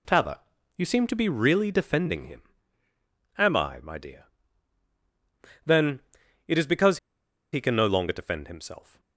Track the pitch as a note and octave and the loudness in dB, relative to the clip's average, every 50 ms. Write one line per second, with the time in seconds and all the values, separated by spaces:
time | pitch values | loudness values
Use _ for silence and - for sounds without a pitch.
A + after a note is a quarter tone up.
0 | _ - - E3 - - C#2 - _ _ _ _ _ _ _ - - - - A#3+ | _ 2 2 2 2 0 -8 -12 _ _ _ _ _ _ _ -4 -2 0 2 0
1 | A#3+ A#3 A#3 A3 A3+ G#3 D3 A2 A2 C3+ E3 G3 G#3+ G#3 F#3+ G3 F3+ - - D#3 | 2 0 0 0 0 0 0 2 4 4 4 4 0 0 0 -2 -2 0 -2 -2
2 | F3+ E3 F2+ D2 - - C#2 - _ _ _ _ _ _ _ _ _ _ _ _ | -2 -2 -4 -6 -8 -14 -18 -20 _ _ _ _ _ _ _ _ _ _ _ _
3 | _ _ _ _ _ _ _ - G3+ G#3 D3+ G2+ D2+ C#2 C2 B1+ C#2 D#2 D#2+ D#2 | _ _ _ _ _ _ _ 0 0 2 2 2 0 -2 -6 -14 -14 -12 -12 -12
4 | - C#2+ - - - _ _ _ _ _ _ _ _ _ _ _ _ _ _ _ | -12 -14 -18 -20 -20 _ _ _ _ _ _ _ _ _ _ _ _ _ _ _
5 | _ _ _ _ _ _ _ _ - - - _ _ D3+ D#3+ D#3+ D#3 D3 C#3 B2+ | _ _ _ _ _ _ _ _ -20 -20 -20 _ _ 2 4 4 4 2 -2 -6
6 | _ _ - _ _ _ _ _ _ - E3+ G#3+ D3+ C#3 E3+ - G3 G3 F3 - | _ _ -20 _ _ _ _ _ _ -2 0 0 0 0 0 4 4 2 2 2
7 | _ _ _ _ _ _ _ _ _ _ - C#3 - C3 A#2+ A2 A2+ G#2 G2 F#2+ | _ _ _ _ _ _ _ _ _ _ -6 -2 0 0 2 2 2 4 2 2
8 | F2+ E2 - - - - F2 D2+ D2 - E2+ D#2+ - - D#2+ - - - - _ | 2 0 -4 -6 -6 -6 -8 -8 -8 -14 -14 -14 -14 -14 -14 -16 -18 -20 -20 _
9 | _ _ _ | _ _ _